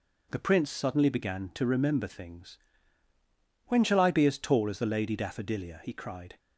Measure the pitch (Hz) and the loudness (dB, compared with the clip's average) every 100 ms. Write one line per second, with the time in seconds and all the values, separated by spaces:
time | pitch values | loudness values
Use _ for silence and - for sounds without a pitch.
0 | _ _ _ 131 - 190 147 - 135 143 | _ _ _ -6 2 2 2 -4 -2 2
1 | 143 113 104 95 92 - 123 127 143 147 | 2 2 -4 -6 -8 -2 0 2 2 0
2 | 101 - 87 85 90 - _ _ _ _ | -2 -10 -14 -16 -20 -20 _ _ _ _
3 | _ _ _ _ _ _ _ 247 226 196 | _ _ _ _ _ _ _ 2 4 4
4 | 185 160 143 - - 127 104 98 110 110 | 4 6 4 2 2 2 2 -2 -2 -2
5 | 107 104 98 - 101 107 87 80 - - | -2 -2 -4 -6 -6 -6 -6 -12 -12 -10
6 | 117 90 90 - _ | -12 -12 -14 -20 _